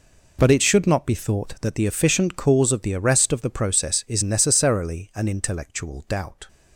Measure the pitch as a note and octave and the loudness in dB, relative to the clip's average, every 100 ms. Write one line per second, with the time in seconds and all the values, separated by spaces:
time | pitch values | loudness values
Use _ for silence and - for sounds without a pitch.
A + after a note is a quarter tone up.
0 | _ _ _ - B2+ C3+ - G3+ F3 D3 | _ _ _ 2 4 6 4 4 4 0
1 | - A2+ - G2+ - - A2+ - G#2+ - | 0 -4 -2 -4 -4 -6 -6 -2 -2 0
2 | D#3+ - F#3 - - C3+ B2+ B2 G#2 F#2+ | 0 2 -2 0 2 4 2 -2 -4 -2
3 | A2+ C3 - B2+ B2 - G2+ - D#2 - | 2 2 2 -2 -4 -4 -2 -2 -2 -6
4 | - A2 G2 G#2+ D3+ - C#3+ G#2 E2+ E2 | -4 -4 -2 0 2 2 2 0 -2 -8
5 | G2 - G#2+ F#2+ - F2+ - - D#2+ C#2 | -10 -6 -4 -2 -4 -4 -8 -10 -10 -12
6 | - G2+ E2 - - _ _ | -8 -8 -8 -16 -20 _ _